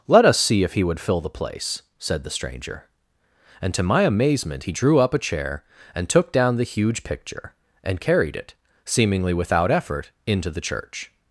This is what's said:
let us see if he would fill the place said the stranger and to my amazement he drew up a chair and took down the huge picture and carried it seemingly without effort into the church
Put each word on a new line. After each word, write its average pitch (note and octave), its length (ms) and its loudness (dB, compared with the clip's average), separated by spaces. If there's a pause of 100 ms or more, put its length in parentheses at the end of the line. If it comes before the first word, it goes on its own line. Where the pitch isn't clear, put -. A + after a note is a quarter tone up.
let A3 180 8
us D#3 140 6
see G2+ 240 2
if F2 100 0
he G#2 100 2
would E2+ 160 0
fill F2+ 220 -2
the D#2 80 -8
place - 540 -8 (160)
said D#2 240 -4
the C#2+ 60 -12
stranger - 580 -10 (720)
and F#2+ 120 -2
to - 100 0
my A2+ 180 2
amazement A#2+ 640 0
he F#2 100 -6
drew C#3 280 2
up B2+ 160 2
a D3+ 40 0
chair C#2+ 460 -4 (320)
and F2+ 120 -4
took - 240 2
down B2+ 240 2
the A#2+ 80 0
huge A2 400 -2
picture - 500 -10 (280)
and F#2 180 -4
carried D3 360 0
it - 180 -12 (300)
seemingly F#2+ 480 2
without F2 380 2
effort E2 400 -4 (160)
into F#2 240 0
the D#2 100 -6
church - 500 -10 (200)